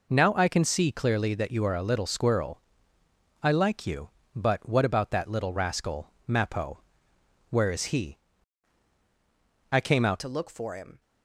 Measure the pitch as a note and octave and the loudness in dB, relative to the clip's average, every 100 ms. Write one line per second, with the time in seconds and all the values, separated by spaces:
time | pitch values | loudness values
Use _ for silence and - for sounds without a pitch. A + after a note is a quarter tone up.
0 | _ C3 E3+ G3+ F3+ F3 D#3+ - E3+ - | _ 4 4 4 2 4 2 2 0 2
1 | B2+ A2 G#2+ G#2+ G#2+ A#2 G#2 F2 F#2+ A#2+ | 0 2 0 0 -2 0 0 0 -2 -2
2 | F2+ - A#2+ G#2+ C#2 - _ _ _ _ | -2 0 2 2 -2 -10 _ _ _ _
3 | _ _ _ _ D3+ D3+ G3 G#3+ - D2 | _ _ _ _ 2 2 2 -2 -6 -8
4 | D2+ _ _ A2+ G#2+ G2+ - A#2+ C3 A2 | -10 _ _ -2 0 0 0 2 2 0
5 | G#2 G2 F#2 G#2+ G2 F#2 F2+ - - D2+ | 0 -2 -2 -4 -2 -2 -2 -4 -6 -8
6 | - _ - A#2 G#2 - C#2+ D2 _ _ | -10 _ -2 0 0 -4 -6 -10 _ _
7 | _ _ _ _ _ A#2 G2+ F2 - C#3+ | _ _ _ _ _ 0 0 -2 -4 -4
8 | D#2+ - _ _ _ _ _ _ _ _ | -4 -12 _ _ _ _ _ _ _ _
9 | _ _ _ _ _ _ _ C3+ - C#3 | _ _ _ _ _ _ _ -2 2 2
10 | A2+ F#2+ C3 C3+ E3+ - A2+ F#2 F2+ - | 4 0 -4 -6 -8 -10 -10 -10 -14 -20
11 | _ _ | _ _